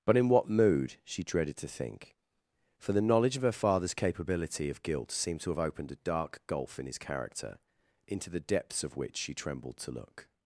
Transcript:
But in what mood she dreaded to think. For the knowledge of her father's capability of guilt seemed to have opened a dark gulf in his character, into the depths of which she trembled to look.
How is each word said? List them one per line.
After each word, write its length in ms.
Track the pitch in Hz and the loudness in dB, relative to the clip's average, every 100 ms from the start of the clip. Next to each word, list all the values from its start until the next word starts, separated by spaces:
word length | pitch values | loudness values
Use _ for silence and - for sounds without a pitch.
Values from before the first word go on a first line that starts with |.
But 120 | - 123 | 6 6
in 120 | 123 | 8
what 200 | 123 - | 6 6
mood 460 | 107 110 73 65 - | 6 6 6 0 -8
she 200 | - - | -10 -8
dreaded 340 | - 85 76 - | -2 0 -2 -4
to 100 | 73 | -12
think. 480 | - 58 50 - _ _ _ _ _ _ _ | -6 -8 -8 -18 _ _ _ _ _ _ _
For 120 | - | 0
the 120 | 101 | 2
knowledge 340 | 110 117 123 131 | 6 6 4 2
of 60 | |
her 80 | 127 | 0
father's 420 | - 104 95 87 | 2 4 4 0
capability 760 | - 95 - 85 87 80 - 73 | 0 -2 -2 -2 -2 -2 -4 -4
of 120 | 69 | -4
guilt 300 | - 73 57 | -4 -4 -4
seemed 300 | - - 82 | -6 -4 -4
to 100 | 92 | -4
have 80 | 80 | -2
opened 320 | 80 - 71 | -2 -4 -10
a 100 | 69 | -8
dark 400 | - 82 80 - - | -2 -2 -2 -10 -6
gulf 320 | 73 62 - | -6 -6 -8
in 80 | 65 | -10
his 100 | - | -10
character, 640 | - 69 57 - 52 50 _ _ _ _ _ | -6 -6 -6 -8 -12 -12 _ _ _ _ _
into 240 | 101 - | -8 -6
the 80 | 85 | -8
depths 440 | 71 98 - - | -2 -2 -2 -6
of 140 | 73 69 | -6 -6
which 180 | 62 | -6
she 200 | - - | -6 -8
trembled 420 | 69 - 65 64 60 | -8 -6 -8 -10 -10
to 140 | - | -10
look. 400 | 60 50 - - _ | -10 -12 -18 -20 _